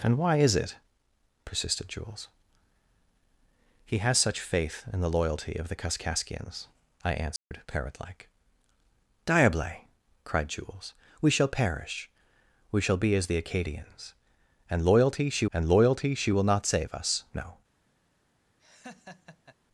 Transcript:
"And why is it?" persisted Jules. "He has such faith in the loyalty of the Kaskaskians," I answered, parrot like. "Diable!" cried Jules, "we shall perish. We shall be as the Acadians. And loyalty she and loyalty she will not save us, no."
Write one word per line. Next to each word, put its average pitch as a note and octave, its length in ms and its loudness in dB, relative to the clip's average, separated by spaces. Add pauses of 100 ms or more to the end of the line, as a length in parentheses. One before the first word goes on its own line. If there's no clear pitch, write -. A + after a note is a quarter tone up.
"And A#2 160 4
why E3 200 2
is C3+ 180 6
it?" - 220 -2 (680)
persisted - 420 -6
Jules. - 400 -14 (1600)
"He A2 140 -2
has B2 180 2
such - 220 0
faith - 520 -2
in E2 100 -2
the E2+ 100 2
loyalty D#2+ 440 0
of E2 120 -6
the - 80 -6
Kaskaskians," - 920 -6 (360)
I E2+ 100 -2
answered, - 540 -8
parrot C2+ 320 -6
like. - 300 -16 (960)
"Diable!" A#2 600 4 (360)
cried D2+ 260 -2
Jules, - 440 -12 (280)
"we D#3 100 4
shall C#3 160 2
perish. - 600 -2 (640)
We G#2 100 2
shall F#2+ 160 0
be G#2 180 2
as F#2 120 0
the E2+ 100 0
Acadians. D#2+ 760 -6 (560)
And E2+ 160 0
loyalty B2+ 440 4
she - 240 -2
and E2 160 0
loyalty B2 460 4
she G#2 180 0
will G2 120 2
not G2+ 220 2
save - 280 -2
us, - 300 -4 (100)
no." E2+ 240 -10 (2250)